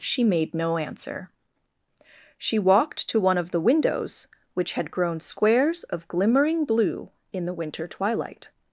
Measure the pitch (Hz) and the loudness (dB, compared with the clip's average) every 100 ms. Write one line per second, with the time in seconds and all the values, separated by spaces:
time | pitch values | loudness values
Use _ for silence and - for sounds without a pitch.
0 | - - 233 170 156 160 165 165 151 - | -4 2 4 4 0 0 0 -2 -4 -6
1 | - - 185 _ _ _ _ _ _ _ | -8 -8 -12 _ _ _ _ _ _ _
2 | _ - - _ - 220 185 196 311 - | _ -20 -20 _ -2 2 6 4 4 -6
3 | - 226 185 185 170 175 170 311 185 - | -2 2 2 2 0 0 2 4 2 -2
4 | - - - _ _ - 175 - 156 - | -4 -6 -8 _ _ -4 -4 -4 -6 -2
5 | 175 165 - - 214 233 294 339 - - | -2 -2 -6 0 2 4 2 -2 -6 -8
6 | - 175 208 247 294 330 285 226 190 131 | -4 0 2 4 2 0 0 2 2 -2
7 | - _ _ 190 175 170 156 - 175 - | -10 _ _ -6 -4 -4 -8 -6 -10 -4
8 | 202 208 135 - - _ _ | -2 -2 -4 -10 -20 _ _